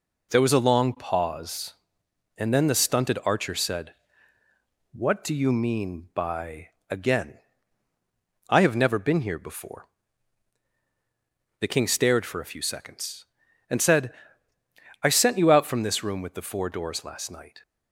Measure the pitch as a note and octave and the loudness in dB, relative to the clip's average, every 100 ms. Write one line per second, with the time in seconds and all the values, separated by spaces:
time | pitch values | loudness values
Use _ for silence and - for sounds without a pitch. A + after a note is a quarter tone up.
0 | _ _ _ B2 C3 C#3 B2 B2 B2+ A#2+ | _ _ _ 2 4 4 4 4 2 -2
1 | - F2+ E2+ D#2 E2+ - - _ _ _ | -2 -2 -2 -6 -10 -12 -12 _ _ _
2 | _ _ _ - A2 C3 D3+ B2 - A#2+ | _ _ _ -6 0 2 4 2 2 2
3 | B2+ A2+ G2+ G#2 - F2 - F2 D#2+ _ | 0 0 0 0 -2 -6 -4 -6 -8 _
4 | _ _ _ _ _ _ _ _ _ - | _ _ _ _ _ _ _ _ _ -4
5 | B2 G3+ - D3+ C3+ A#2+ A#2+ A2+ G2 F2 | -2 -2 -2 0 2 2 0 -2 -4 -8
6 | F2 - E2+ E2 E2+ D#2 E2 _ _ G2 | -8 -6 -4 -6 -8 -12 -18 _ _ -4
7 | G#2+ B2+ D2+ - _ _ _ _ _ _ | 0 0 -2 -16 _ _ _ _ _ _
8 | _ _ _ _ - D3+ F3+ A2+ B2+ A2+ | _ _ _ _ 2 4 4 4 2 2
9 | G2 E3 G#2+ D#2+ D2+ - - - - _ | 0 0 -2 -6 -10 -14 -14 -16 -18 _
10 | _ _ _ _ _ _ _ _ _ _ | _ _ _ _ _ _ _ _ _ _
11 | _ _ _ _ _ _ G#2+ C#3 A2 - | _ _ _ _ _ _ -2 0 0 2
12 | A#2+ B2 - A2 D#2 D#2+ - - - - | 2 2 -2 -10 -10 -8 -8 -8 -16 -12
13 | - - _ _ _ _ _ A#2+ - D#3 | -12 -12 _ _ _ _ _ -2 2 2
14 | B2+ - - _ _ _ _ _ - - | 0 -16 -20 _ _ _ _ _ -20 -2
15 | D3 C#3+ A#3+ G3 D#3+ D3+ - B2 G#2+ - | 0 4 2 4 6 6 4 -2 -2 -2
16 | G#2+ F#2+ F2+ - - G2+ F#2 F2+ E2 E2+ | -4 -6 -6 -10 -8 -4 -4 -4 -6 -8
17 | D#2 D#2 - E2 D#2+ - _ _ _ | -10 -12 -12 -12 -20 -20 _ _ _